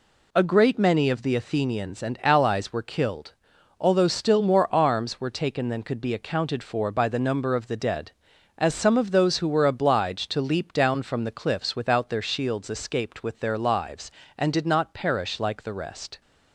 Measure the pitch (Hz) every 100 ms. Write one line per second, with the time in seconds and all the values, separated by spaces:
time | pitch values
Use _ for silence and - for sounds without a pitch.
0 | _ _ _ 185 180 185 233 226 190 160
1 | 139 123 131 120 - 147 135 110 95 95
2 | 117 123 143 151 123 101 101 117 - -
3 | 123 80 - _ _ _ _ _ 180 185
4 | 180 - - 214 202 190 - 160 151 113
5 | 117 - 131 - 143 - 123 117 - 123
6 | 123 113 - 160 160 135 - 113 104 104
7 | 117 120 131 135 131 123 117 113 120 85
8 | 78 _ _ _ _ - 165 - 214 233
9 | 208 185 185 175 165 151 143 127 143 123
10 | 92 95 - 151 135 165 165 - 131 135
11 | 127 120 113 - 165 101 - - 120 123
12 | 120 113 - - 131 107 - 110 - 135
13 | 110 - 113 - 113 110 120 107 73 71
14 | - - - - 151 156 160 160 160 -
15 | 175 117 87 - 107 104 - 98 80 -
16 | - - _ _ _